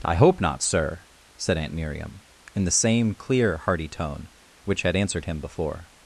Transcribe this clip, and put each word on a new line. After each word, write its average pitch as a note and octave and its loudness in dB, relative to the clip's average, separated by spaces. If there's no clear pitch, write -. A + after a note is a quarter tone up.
"I E2 0
hope G#2+ 6
not, D2+ -2
sir!" D#2 0
said F2+ 0
aunt D2+ -4
Miriam, D2+ -8
in G2+ 0
the F2 0
same A2+ 2
clear A2+ 0
hearty D#2+ -2
tone D2+ -8
which G2 -2
had F2+ 0
answered G2 0
him D#2 -4
before. D#2 -6